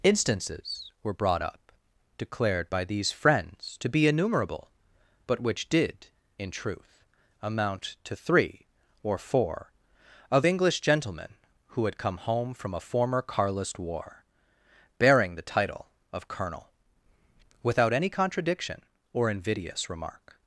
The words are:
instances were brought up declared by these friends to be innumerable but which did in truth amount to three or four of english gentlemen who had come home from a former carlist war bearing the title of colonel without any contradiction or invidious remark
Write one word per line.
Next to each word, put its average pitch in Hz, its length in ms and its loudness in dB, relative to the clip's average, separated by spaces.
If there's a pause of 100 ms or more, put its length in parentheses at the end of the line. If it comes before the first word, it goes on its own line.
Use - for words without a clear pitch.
instances - 840 0 (140)
were 104 100 -2
brought 87 300 2
up - 320 -8 (440)
declared 98 520 -2
by 92 160 -2
these 101 260 -2
friends 107 720 0
to 123 80 -2
be 151 180 4
innumerable 151 640 0 (580)
but 117 140 0
which 117 260 -2
did - 400 0 (300)
in 95 140 -8
truth - 520 -10 (400)
amount 104 600 -4
to 101 100 -6
three - 520 2 (360)
or 101 140 0
four - 560 0 (580)
of 139 160 4
english 180 360 2
gentlemen 143 520 0 (360)
who 117 160 0
had 98 120 -4
come 92 200 -4
home 120 360 -2
from 95 220 -8
a 82 40 -4
former 123 440 0
carlist 98 560 -2
war 85 440 -8 (760)
bearing 117 340 6
the 82 140 -12
title - 400 -2 (260)
of 90 140 -8
colonel 87 400 -8 (960)
without 117 280 4
any 156 180 0
contradiction 185 720 -2 (320)
or 117 180 2
invidious 101 580 -4
remark - 460 -10 (100)